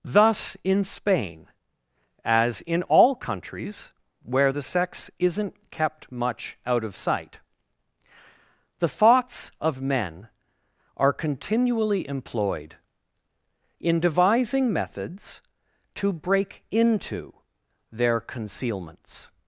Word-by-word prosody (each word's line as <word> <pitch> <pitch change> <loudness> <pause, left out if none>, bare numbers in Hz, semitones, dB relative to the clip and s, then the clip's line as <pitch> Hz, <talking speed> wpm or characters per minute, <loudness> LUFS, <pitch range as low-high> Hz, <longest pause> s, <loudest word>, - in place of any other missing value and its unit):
Thus 210 -2 +4
in 190 +2 +3
Spain, 120 - -2 0.8
as 115 +1 +3
in 170 +1 -1
all 265 +8 +7
countries 95 - -7 0.3
where 135 +3 +3
the 145 +1 -2
sex 180 +5 -2
isn't 180 +3 -2
kept 155 -2 -3
much 120 -3 -4
out 120 -2 +1
of 105 - -7
sight, - - -3 1.4
the 170 - +2
thoughts 245 +6 +4
of 150 -4 -1
men 115 - -2 0.7
are 140 +1 +4
continually 215 - 0
employed 105 - -4 1.0
in 170 -1 +2
devising 220 - +3
methods 190 +1 -6 0.5
to 200 0 0
break 195 +4 -1
into 225 -1 +1 0.6
their 115 0 +1
concealments. 105 -6 -7
160 Hz, 95 wpm, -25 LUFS, 120-200 Hz, 1.4 s, all